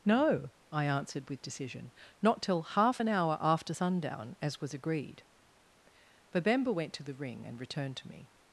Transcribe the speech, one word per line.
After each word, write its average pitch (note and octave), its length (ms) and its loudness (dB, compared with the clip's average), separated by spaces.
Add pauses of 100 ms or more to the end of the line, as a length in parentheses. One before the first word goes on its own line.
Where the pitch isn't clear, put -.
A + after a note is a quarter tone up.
"No," A3 460 4 (220)
I D3+ 140 0
answered C#3 440 -2
with C#3 120 -6
decision, B2+ 500 -10 (300)
"not G#3+ 200 4
till F3 220 2
half A#3 380 4
an A3 100 0
hour E3+ 320 2
after D#3+ 320 2
sundown D3+ 760 -2
as D3+ 180 -4
was C#3+ 140 -6
agreed." D3+ 500 -4 (1080)
Babemba A#3+ 420 2
went E3 200 -2
to D3 100 -12
the C#3 100 -8
ring A#2+ 320 -8
and A#2 140 -10
returned C3 380 -4
to - 100 -14
me. - 220 -16 (240)